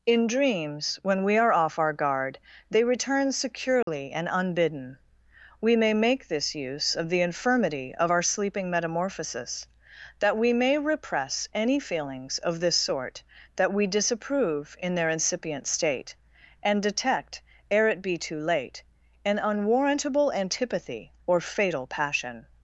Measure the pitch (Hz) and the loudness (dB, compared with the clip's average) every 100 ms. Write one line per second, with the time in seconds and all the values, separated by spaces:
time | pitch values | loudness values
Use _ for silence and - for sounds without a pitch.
0 | - 233 233 247 277 190 151 147 147 - | 4 4 4 2 2 0 -4 -6 -6 -4
1 | 190 190 196 214 233 175 160 - 156 151 | 0 2 4 4 4 4 2 2 0 2
2 | 147 135 135 131 - - _ 214 240 247 | 0 0 -2 -8 -20 -20 _ 2 4 2
3 | - 269 277 262 269 - 262 254 220 147 | 0 0 2 0 -4 -4 0 2 2 -4
4 | 139 156 170 185 185 175 165 151 127 135 | -6 -4 0 0 0 2 2 0 -12 -16
5 | _ _ _ - - - 220 233 220 214 | _ _ _ -20 -20 -2 4 4 4 4
6 | 226 269 - 151 - 151 131 147 - - | 4 2 -2 -2 -2 -4 -6 -4 -2 -2
7 | 165 180 175 170 247 254 180 147 131 - | 0 2 2 0 2 4 2 0 -8 0
8 | 170 175 170 - 202 202 180 170 165 165 | 2 4 2 0 -2 -2 -2 -2 0 -2
9 | 190 - 160 - 120 - - _ _ - | -2 -4 -8 -8 -8 -12 -12 _ _ -20
10 | - _ 208 220 240 240 254 294 294 302 | -20 _ 0 4 2 4 2 2 0 -2
11 | - 156 135 - - 214 226 277 - 165 | -2 -4 -2 -6 -4 -2 0 0 -2 -6
12 | 143 131 131 - 175 165 175 - - 147 | -4 -8 -8 -4 -4 0 0 0 0 -4
13 | 127 - _ - - - 185 196 202 208 | -6 -12 _ -20 -14 -2 0 2 0 0
14 | 202 233 - 277 196 147 147 - 180 180 | 0 -4 -2 0 0 -2 -6 -8 -4 0
15 | 165 165 - 175 165 143 - - 160 127 | 0 0 -2 -4 -6 -8 -6 -2 -2 -2
16 | - - _ _ - _ 202 208 202 202 | -8 -18 _ _ -20 _ 0 2 0 -2
17 | 262 202 - - _ - _ 208 220 180 | -2 -2 -4 -20 _ -20 _ 2 4 0
18 | 190 170 - 156 156 165 123 - _ _ | -4 -4 -4 -4 0 0 -2 -14 _ _
19 | _ _ 202 208 214 208 208 240 277 285 | _ _ -2 0 0 0 2 2 2 0
20 | 294 277 285 196 190 - 247 185 - 117 | 0 2 2 0 -4 -4 -4 -4 -6 -12
21 | 92 _ - 175 - - 196 156 127 - | -12 _ 0 0 0 0 0 0 -6 -4
22 | 147 147 123 117 - _ | -2 -2 -6 -12 -18 _